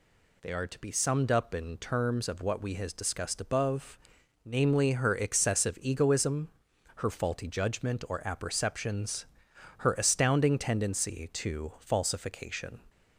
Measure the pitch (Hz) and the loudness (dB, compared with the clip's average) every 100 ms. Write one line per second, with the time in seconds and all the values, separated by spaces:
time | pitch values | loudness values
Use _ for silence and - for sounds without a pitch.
0 | _ _ _ _ 90 90 90 - 107 - | _ _ _ _ -8 -6 -6 -8 -8 -2
1 | - 135 127 117 - 85 82 82 - 123 | 0 2 4 2 2 -6 -6 -10 -4 0
2 | 120 120 - 90 92 95 101 95 92 - | 0 0 -2 -4 -4 -2 -4 -6 -6 -6
3 | - - 90 - 98 131 139 135 - - | -6 -4 -6 -6 -2 0 2 -2 -8 -20
4 | - _ _ _ 113 123 143 143 139 127 | -20 _ _ _ -4 2 4 6 4 4
5 | 123 98 104 - - 98 107 - 131 131 | 2 2 2 2 2 2 0 -2 -2 2
6 | 143 139 143 143 156 _ _ _ _ - | 4 4 2 0 -4 _ _ _ _ -2
7 | 113 - 90 85 87 95 101 - 127 123 | -2 0 -2 -2 -4 -2 -2 0 -2 -2
8 | - 87 101 90 - - 110 - 113 101 | -4 -4 -4 -4 -4 -2 -2 -2 -4 -4
9 | 104 - - - _ - - - 123 - | -4 -6 -10 -20 _ -20 -20 0 0 2
10 | - - 127 143 143 139 - 110 101 98 | 2 4 4 6 4 2 2 0 0 -2
11 | - 92 80 - 98 78 78 - - 107 | -4 -6 -10 -6 -4 -4 -6 -10 -2 0
12 | 87 98 - - - - - - - _ | 0 -4 -8 -10 -10 -8 -10 -14 -20 _
13 | _ | _